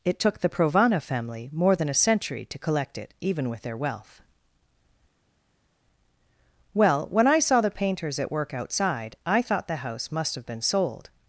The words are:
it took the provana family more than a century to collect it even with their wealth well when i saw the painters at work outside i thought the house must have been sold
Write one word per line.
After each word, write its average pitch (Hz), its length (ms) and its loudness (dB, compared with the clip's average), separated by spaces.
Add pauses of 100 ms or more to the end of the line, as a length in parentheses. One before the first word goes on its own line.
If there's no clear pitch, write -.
it 180 140 0
took - 240 0
the 175 80 2
provana 180 520 4
family 117 520 -6
more 180 220 4
than 151 140 -2
a 139 40 -2
century 139 520 0
to - 140 -14
collect 151 380 -2
it 104 240 -12
even 160 280 -2
with 117 120 -8
their 117 160 -6
wealth 123 460 -8 (2500)
well 170 380 4
when 226 160 4
i 302 120 6
saw 262 220 4
the 214 100 2
painters 180 480 -4
at 139 140 -2
work 151 220 -4
outside 123 720 -4
i 208 160 2
thought 190 260 -2
the 147 160 -6
house 117 260 -8
must 156 260 -4
have 123 100 -12
been 113 160 -8
sold 175 480 -2 (180)